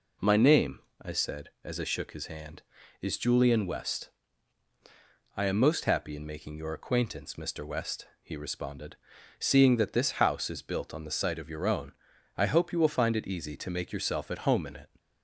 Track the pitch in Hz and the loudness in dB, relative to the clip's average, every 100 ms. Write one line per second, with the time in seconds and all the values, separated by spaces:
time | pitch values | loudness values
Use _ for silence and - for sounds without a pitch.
0 | _ _ 101 107 131 147 73 67 _ _ | _ _ 2 6 8 6 4 -6 _ _
1 | - 82 - 73 73 _ - 82 82 - | -6 -4 -4 -6 -10 _ -10 -6 -4 -4
2 | 78 80 - 80 76 82 _ _ - _ | -6 -8 -10 -10 -12 -14 _ _ -20 _
3 | 98 - 120 123 123 117 92 73 - - | -6 -2 2 6 6 4 0 -4 -6 -8
4 | - _ _ _ _ _ _ _ - - | -10 _ _ _ _ _ _ _ -20 -20
5 | _ _ _ - 101 98 135 160 - 78 | _ _ _ -2 0 4 4 2 0 0
6 | - 73 76 76 - 78 78 80 - 123 | -2 -8 -6 -8 -8 -8 -6 -6 -2 0
7 | 120 76 65 - 80 - 76 76 - - | 0 -6 -12 -10 -8 -8 -6 -6 -6 -12
8 | - _ - 76 73 - 71 71 71 - | -14 _ -10 -8 -8 -8 -8 -8 -12 -14
9 | _ - - _ - 135 135 120 104 - | _ -20 -20 _ 2 6 8 6 4 2
10 | - - 92 73 - 82 - 87 - 78 | -2 2 2 2 -6 -8 -4 -4 -4 -8
11 | 76 - 92 82 78 78 98 92 71 _ | -6 -4 -4 -4 -8 -4 0 -2 -4 _
12 | _ _ _ - 98 151 175 170 160 - | _ _ _ -2 2 2 2 2 2 4
13 | 117 110 107 92 76 73 - 90 90 98 | 2 2 -2 -6 -6 -8 -4 -4 -4 -4
14 | - 80 - 90 - 117 76 - - _ | -2 -2 -4 -2 2 0 0 -10 -16 _
15 | _ _ | _ _